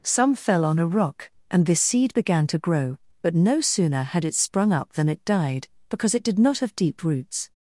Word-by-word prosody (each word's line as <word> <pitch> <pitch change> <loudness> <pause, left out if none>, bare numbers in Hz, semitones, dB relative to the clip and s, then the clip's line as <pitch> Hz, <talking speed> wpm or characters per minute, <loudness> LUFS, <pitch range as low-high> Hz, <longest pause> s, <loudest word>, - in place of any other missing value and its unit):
Some 260 +3 +3
fell 185 -8 +1
on 155 +1 +1
a 170 - +1
rock, 180 -4 -2 0.2
and 180 -2 +4
this 170 -1 +3
seed 250 0 +2
began 180 -9 +1
to 165 - -2
grow; 145 -5 -2 0.2
but 170 0 -1
no 210 - +3
sooner 165 - +1
had 170 +6 -3
it 160 - -3
sprung 200 +2 +2
up 175 - -2
than 155 -1 0
it 155 - -6
died, 145 -11 -1 0.2
because 225 -1 -1
it 240 - 0
did 215 -2 -2
not 265 +4 +4
have 245 -5 -5
deep 175 -2 -2
roots. 150 -6 -4
175 Hz, 220 wpm, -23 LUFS, 155-220 Hz, 0.2 s, and